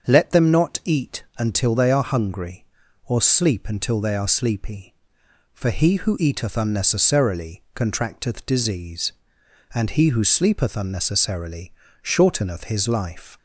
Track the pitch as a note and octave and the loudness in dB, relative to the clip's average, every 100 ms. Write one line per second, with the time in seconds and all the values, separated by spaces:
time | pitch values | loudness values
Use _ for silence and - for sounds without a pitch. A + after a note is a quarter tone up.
0 | - C3+ - F3 E3 D#3+ E3 - - D3+ | 6 4 6 4 6 4 2 -4 -2 -2
1 | A#2+ - - - A#2 - B2 A#2 B2+ C3+ | -2 -14 -16 -4 -2 0 0 2 2 2
2 | - B2+ G2+ F#2 F2 F2+ _ _ _ _ | 0 0 0 -4 -8 -10 _ _ _ _
3 | - A#2+ - - F3 A2 - G#2 - A2+ | -2 0 2 2 2 0 -4 -6 -2 -2
4 | G#2+ G2+ G2+ - A#2+ G#2 - G2 - _ | 0 -2 -2 0 0 -2 -6 -10 -16 _
5 | _ _ _ _ _ _ B2 - D#3+ G3 | _ _ _ _ _ _ -2 2 2 2
6 | - G#3 D3+ - A2 A#2 G#2+ G#2 F#2+ G2+ | -2 0 -2 -2 -4 -2 -2 0 -2 0
7 | - D3 B2 F2 D#2+ E2 _ - A2+ - | 2 2 2 -2 -8 -14 _ -4 -4 -2
8 | A2+ - A#2+ G#2+ - B2+ A2+ F#2 E2+ E2 | -6 -4 -8 -6 -2 -2 -2 -4 -8 -8
9 | - _ _ _ _ _ _ A#2+ A2 - | -8 _ _ _ _ _ _ -4 0 2
10 | D#3+ A#2 G#2 - F#3+ G3+ B2 A2 F#2+ F#2+ | 2 2 0 2 0 0 -2 -2 -6 -4
11 | - G2 - F2+ E2+ E2 F2 - - _ | -2 -2 -2 -4 -8 -10 -14 -20 -20 _
12 | - - F3+ - F#2+ E2+ - G#2+ A2+ A#2 | -4 2 4 2 -4 -6 -6 -4 0 -2
13 | F2+ - - - | -4 -10 -20 -20